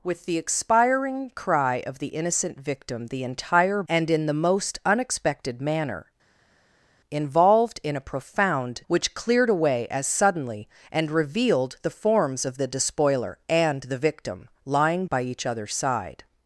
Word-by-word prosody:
With 175 -1 -5
the 170 -2 -1
expiring 260 +8 +2
cry 140 - 0
of 135 - -10
the 145 - -5
innocent 170 +1 -2
victim 135 -4 -7
the 130 +2 -7
entire 175 +10 +2
and 165 0 +1
in 155 -1 +2
the 150 0 -1
most 185 +4 +1
unexpected 155 - 0
manner, 150 -2 -4 1.0
involved 175 - +4
in 150 -1 -3
a 135 - -10
profound 135 - -1
which 175 0 +1
cleared 240 0 +3
away 150 - +1
as 135 0 -2
suddenly 135 - +1 0.2
and 160 0 -1
revealed 155 - +1
the 165 - -2
forms 155 - +1
of 130 -1 -7
the 135 -2 -2
despoiler 135 -1 0
and 160 -4 +2
the 135 0 -6
victim 150 -11 -4 0.2
lying 155 +6 +2
by 130 -3 0
each 125 0 -6
other's 115 -5 -5
side. - - -3
155 Hz, 145 wpm, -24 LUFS, 135-180 Hz, 1.0 s, involved